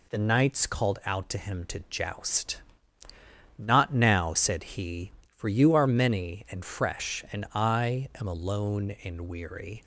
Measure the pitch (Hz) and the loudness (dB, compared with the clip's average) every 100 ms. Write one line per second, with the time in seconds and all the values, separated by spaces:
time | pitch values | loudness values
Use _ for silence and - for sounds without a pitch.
0 | _ 110 107 117 135 - - - 104 98 | _ -2 2 4 4 2 -4 0 0 0
1 | - 95 95 101 95 92 85 95 - - | -2 -4 -4 -8 -6 -6 -6 -10 -8 -6
2 | 87 - - - - - - _ _ _ | -6 -6 -4 -4 -4 -12 -14 _ _ _
3 | - - - - - - 107 127 - 131 | -20 -20 -20 -20 -20 -10 4 4 4 4
4 | 113 98 82 80 - 85 - - 87 87 | 6 6 4 0 -2 -2 -6 -8 -6 -8
5 | 90 - _ _ 110 107 151 156 135 120 | -10 -14 _ _ -2 6 6 6 6 4
6 | 127 101 87 101 - 92 90 - 104 - | 4 2 -4 -10 -10 -10 -10 -2 -2 -2
7 | - - - 104 101 104 110 117 120 127 | -8 -8 -8 -10 -6 0 2 2 0 -2
8 | 135 - 101 85 90 104 104 104 101 101 | -6 -6 -6 -4 -2 -2 0 -2 -4 -6
9 | 95 85 85 85 82 - - 113 | -10 -8 -8 -8 -8 -10 -10 -12